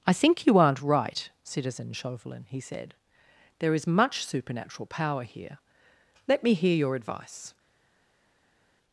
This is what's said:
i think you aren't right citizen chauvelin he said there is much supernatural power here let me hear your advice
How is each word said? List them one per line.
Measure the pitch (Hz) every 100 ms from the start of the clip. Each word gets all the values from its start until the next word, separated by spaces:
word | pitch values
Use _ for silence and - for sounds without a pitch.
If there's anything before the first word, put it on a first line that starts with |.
i | -
think | 180 294 339
you | - 190
aren't | 151 127
right | 143 147 110 - - _
citizen | - - 131 - 117
chauvelin | 113 127 123 127 123 123
he | 135
said | - 60 - - _ _ _ _ _ _
there | 160
is | 156
much | 170 175 254 -
supernatural | - 139 - 120 - - 107
power | - 156 139
here | 120 - 92 143 _ _ _ _ _ _ -
let | 269
me | 240
hear | 190 185
your | 170 139
advice | 131 113 - - - - _ _ _ _ _ _ _ _ _ _ _ _ _ _